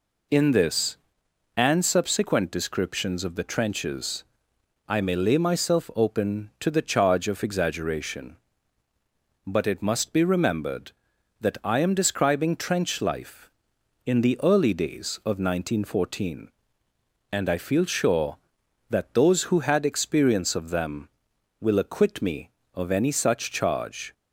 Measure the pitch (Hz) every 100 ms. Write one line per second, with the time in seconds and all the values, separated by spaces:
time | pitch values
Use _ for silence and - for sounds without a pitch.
0 | _ _ _ 143 147 113 80 - - -
1 | _ _ _ _ _ - 127 165 180 185
2 | 170 - 208 135 90 90 - - 92 -
3 | 101 90 90 85 - - 110 98 80 65
4 | - - _ _ _ _ _ _ - 107
5 | 95 90 95 151 175 175 - 170 - -
6 | 110 - 101 104 104 _ - 156 - 120
7 | 98 90 104 98 110 95 82 80 80 80
8 | - 71 64 82 _ _ _ _ _ _
9 | _ _ _ _ - 101 104 92 101 117
10 | - 160 175 185 139 82 73 64 - _
11 | _ _ _ _ 104 - 98 120 175 190
12 | 185 - 139 143 160 165 - 180 175 -
13 | 95 65 - - - _ _ _ _ _
14 | - 123 120 127 170 202 139 85 82 -
15 | - - 110 98 92 90 90 110 101 101
16 | 87 - 95 65 50 _ _ _ _ _
17 | _ _ _ 101 92 87 - 143 180 -
18 | 131 82 73 - _ _ _ _ _ 107
19 | - 117 160 180 - 175 135 147 147 -
20 | - 156 139 104 85 92 82 85 80 73
21 | - _ _ _ _ _ 110 101 - -
22 | 208 - 95 71 - _ _ - 90 95
23 | 131 143 117 120 - - 98 67 58 -
24 | - _ _